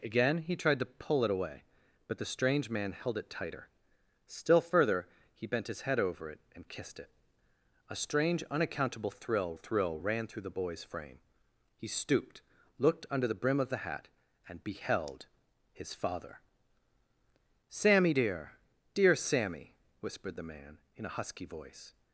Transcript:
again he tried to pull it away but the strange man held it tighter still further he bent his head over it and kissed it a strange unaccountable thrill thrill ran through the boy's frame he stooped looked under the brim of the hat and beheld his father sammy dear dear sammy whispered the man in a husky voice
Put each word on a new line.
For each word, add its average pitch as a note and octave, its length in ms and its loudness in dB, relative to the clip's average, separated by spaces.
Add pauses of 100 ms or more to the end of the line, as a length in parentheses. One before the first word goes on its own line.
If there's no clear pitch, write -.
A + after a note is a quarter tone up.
again B2 360 2
he E3 160 -2
tried C#3+ 240 2
to B2 60 0
pull - 380 0
it G#2 80 4
away E2 320 -2 (440)
but A2 100 -4
the - 80 -4
strange C3 440 0
man G#2 220 -2
held G#2+ 260 -4
it - 120 -8
tighter D#2+ 400 -8 (560)
still - 360 4
further A2+ 460 2 (260)
he - 140 -10
bent A2+ 200 -2
his - 140 -8
head C3+ 180 0
over E2+ 300 -2
it D#2 100 -12 (160)
and E2+ 120 -16
kissed - 320 -12
it - 120 -16 (760)
a G#2+ 60 -8
strange D#3 540 0
unaccountable C3 600 -2
thrill F#2+ 440 0
thrill E2+ 460 0
ran G#2+ 280 -2
through G2+ 160 -10
the F#2 80 -6
boy's F2 320 -4
frame C#2+ 360 -10 (580)
he A2 100 -10
stooped - 540 -2 (380)
looked D#3 300 2
under C3 180 0
the A2 80 0
brim C3 260 0
of B2+ 80 -2
the A#2 100 -4
hat D#2+ 300 -10 (380)
and E2+ 160 -12
beheld D#2 640 -2 (460)
his - 220 -12
father F2 460 -6 (1300)
sammy F#3+ 440 6
dear G2+ 440 0 (360)
dear F#3 220 8
sammy F#2+ 600 -2 (260)
whispered - 360 -8
the F2 60 -10
man D2+ 360 -14 (180)
in A2+ 80 -8
a - 120 -6
husky - 280 -8
voice D#2 500 -14 (180)